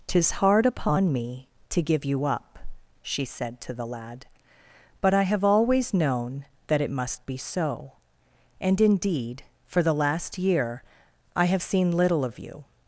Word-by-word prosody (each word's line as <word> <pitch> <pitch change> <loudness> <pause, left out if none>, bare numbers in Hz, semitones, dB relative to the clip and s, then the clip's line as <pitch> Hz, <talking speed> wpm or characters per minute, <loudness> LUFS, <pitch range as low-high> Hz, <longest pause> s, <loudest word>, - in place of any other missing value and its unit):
"'Tis 175 -3 +4
hard 205 +4 +4
upon 190 -7 +2
me 125 0 -5 0.2
to 175 - +1
give 155 -2 0
you 140 0 -1
up," 140 -5 -4 0.4
she 140 - -3
said 120 -1 -8
to - - -8
the 120 -1 -7
lad; 120 +1 -11 0.7
"but 190 0 +3
I 195 0 +5
have 200 +1 0
always 230 +5 +4
known 135 -5 -1 0.2
that 150 -1 +2
it 145 - -2
must 130 -2 -5
be 130 -1 -6
so, 145 - -4 0.7
and 190 +2 +1
indeed, 175 - +1 0.3
for 175 - +2
the 165 -1 +3
last 150 +5 -1
year 155 -10 0 0.5
I 175 - +4
have 180 0 +1
seen 185 -2 +1
little 170 -4 +2
of 120 -3 -6
you. 145 -1 -13
155 Hz, 165 wpm, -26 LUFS, 130-190 Hz, 0.7 s, I